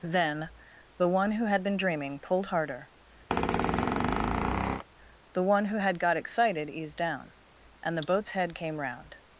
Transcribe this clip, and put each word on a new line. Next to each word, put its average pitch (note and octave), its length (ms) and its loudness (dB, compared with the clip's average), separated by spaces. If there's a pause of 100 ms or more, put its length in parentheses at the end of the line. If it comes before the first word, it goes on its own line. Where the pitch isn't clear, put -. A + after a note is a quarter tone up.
Then D#3+ 460 0 (480)
the F3+ 100 4
one F#3+ 260 2
who A3+ 120 0
had G3+ 160 2
been G3+ 160 0
dreaming D3+ 420 -2
pulled F#3+ 280 0
harder, C#3+ 420 -2 (2500)
the F3+ 80 2
one G3+ 240 4
who G#3 100 -2
had F#3+ 240 0
got F3 160 4
excited D#3+ 540 0
eased D#3 260 -8
down, E3 380 -4 (500)
and E3 140 -2
the D3+ 80 -4
boat's G3 240 0
head F3 240 -2
came D#3 260 -6
round. B2 380 -10 (220)